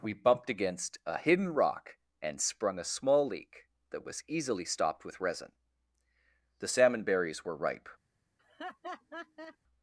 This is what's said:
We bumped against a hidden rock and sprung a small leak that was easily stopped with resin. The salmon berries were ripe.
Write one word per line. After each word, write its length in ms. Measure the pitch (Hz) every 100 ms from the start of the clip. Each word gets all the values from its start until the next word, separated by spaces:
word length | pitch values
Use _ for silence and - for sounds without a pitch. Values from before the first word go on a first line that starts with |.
We 120 | 110
bumped 360 | 98 123 123 -
against 480 | 104 95 90 - -
a 120 | - 82
hidden 320 | 147 180 190
rock 480 | 147 85 - - - _ _
and 200 | 76 71
sprung 380 | - - 101 90
a 40 |
small 440 | 85 - 135 143 139
leak 400 | 90 - - _ _ _
that 120 | -
was 200 | - - -
easily 380 | 160 131 98
stopped 400 | 82 - 80 -
with 140 | 85 -
resin. 320 | 92 80 - _ _ _ _ _ _ _ _ _ _ _
The 80 | 98
salmon 360 | - 127 117
berries 420 | 104 92 85 76
were 100 | 90
ripe. 340 | 76 78 62 - - _ _ _ _ _ _ 349 - 349 320 _ 320 320 - 320 - _ _